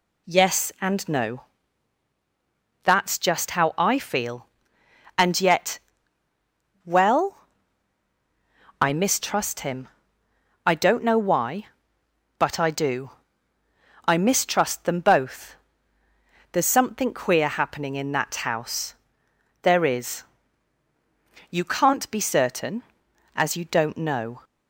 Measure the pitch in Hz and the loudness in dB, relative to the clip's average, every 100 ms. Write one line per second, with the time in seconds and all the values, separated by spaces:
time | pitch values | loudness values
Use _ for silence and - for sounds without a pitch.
0 | _ _ - 175 185 - - - 190 196 | _ _ 0 4 4 2 -6 -6 -4 -4
1 | - 147 113 127 _ _ _ _ _ _ | -2 -2 -2 -6 _ _ _ _ _ _
2 | _ _ _ _ _ _ _ _ - 190 | _ _ _ _ _ _ _ _ 2 2
3 | - - - 165 - 180 160 - 180 269 | 0 -2 0 0 -2 0 0 2 0 0
4 | - 139 120 120 _ _ _ _ _ _ | -2 -4 -4 -10 _ _ _ _ _ _
5 | - - 180 170 185 170 - - _ _ | -6 0 2 4 2 2 0 -12 _ _
6 | _ _ _ _ _ _ _ _ 175 180 | _ _ _ _ _ _ _ _ 0 4
7 | 196 269 392 - _ _ _ _ _ _ | 4 4 0 -6 _ _ _ _ _ _
8 | _ _ _ _ _ _ - _ 139 151 | _ _ _ _ _ _ -20 _ -2 0
9 | 196 - - 208 - - 143 127 131 _ | -2 -2 -4 -4 -4 -8 -8 -10 -14 _
10 | _ _ _ _ _ _ - 165 185 233 | _ _ _ _ _ _ -2 2 2 2
11 | 233 226 196 151 120 180 - _ _ _ | 2 0 2 0 0 -8 -14 _ _ _
12 | _ _ _ _ 151 - 165 151 147 127 | _ _ _ _ -2 0 -2 0 -4 -4
13 | 135 - _ _ _ _ _ _ _ - | -10 -20 _ _ _ _ _ _ _ -6
14 | - 170 202 262 - - 165 - - 175 | 0 2 2 0 0 0 0 -2 -4 0
15 | 185 170 131 - - - _ _ _ _ | 4 4 2 -12 -20 -20 _ _ _ _
16 | _ _ _ _ _ 175 170 254 254 - | _ _ _ _ _ -4 2 2 2 -2
17 | 254 - - 170 147 - 143 147 143 139 | -4 -4 0 2 2 -2 -4 -4 -8 -6
18 | 139 143 - - 131 113 120 - - - | -4 -4 -4 -6 -4 -6 -6 -8 -8 -14
19 | _ _ _ _ _ _ 180 180 156 123 | _ _ _ _ _ _ 2 4 2 -2
20 | 120 - - _ _ _ _ _ _ _ | -6 -12 -14 _ _ _ _ _ _ _
21 | _ _ _ - _ 175 180 - 277 285 | _ _ _ -20 _ -6 -4 2 2 2
22 | - 214 - 160 127 - 120 214 - _ | -4 -6 0 2 0 -2 -8 -8 -12 _
23 | _ _ _ - 156 - 160 175 151 - | _ _ _ -4 -2 -2 -2 0 0 -2
24 | 160 131 113 120 _ _ | -4 -4 -6 -10 _ _